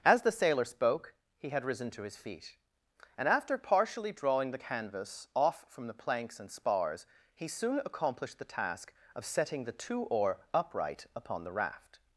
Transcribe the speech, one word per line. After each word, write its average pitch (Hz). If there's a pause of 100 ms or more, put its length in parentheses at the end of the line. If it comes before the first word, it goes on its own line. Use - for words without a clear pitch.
As 226
the 185
sailor 147
spoke, - (240)
he 147
had 135
risen 120
to -
his 101
feet; - (600)
and 131
after 269
partially 208
drawing 135
the 131
canvas 107
off 151
from 120
the 110
planks 120
and 98
spars, 87 (280)
he 165
soon 262
accomplished -
the 135
task - (220)
of 117
setting 147
the 117
two 240
oar 101 (140)
upright 90
upon 85
the 87
raft. - (180)